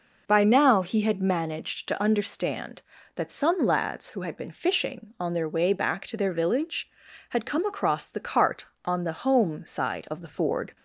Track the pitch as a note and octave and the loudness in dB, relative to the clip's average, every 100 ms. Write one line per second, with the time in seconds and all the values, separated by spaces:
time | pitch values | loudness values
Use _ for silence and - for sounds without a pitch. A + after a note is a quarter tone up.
0 | _ _ - G#3 G#3 B3+ D4 G#3 F3+ A3 | _ _ 2 4 6 6 6 4 2 0
1 | G#3 F#3+ F#3+ F3 D#3+ D#3 - - - - | 0 0 0 0 -2 -6 -6 -8 -4 0
2 | G#3+ G#3 G3+ - E3 A2 - - _ - | 2 2 0 -2 -2 -2 -8 -12 _ -20
3 | - - D#3+ - D4 F#4 A3 C#3+ E2+ - | -14 -8 0 2 2 2 2 2 0 -4
4 | - - F3+ - - - F4+ - - - | -6 -6 -8 -8 -10 -2 -2 0 -2 -8
5 | - - F3 F3 D#3 E3 F3+ F#3+ - F3+ | -18 -8 -4 -2 -2 0 0 2 0 -2
6 | - F#3 G3 E3 E3 B3+ D#4+ - - _ | -8 -4 -2 0 0 0 -2 -8 -10 _
7 | - - _ A#3+ - D4 G4+ - E3+ D3+ | -20 -20 _ -4 -2 -2 -2 -2 0 0
8 | - G#3 - B3 F#3 - - _ - F3+ | -2 -6 -2 2 2 0 -14 _ -4 -2
9 | F3 D#3+ C4+ C4 F3+ D#3 E3+ - C3 E2+ | -2 -4 2 2 2 -2 -6 -4 -2 -4
10 | - F#3 E3+ - D#3+ D#2 - _ | -8 -10 -8 -2 -2 0 -4 _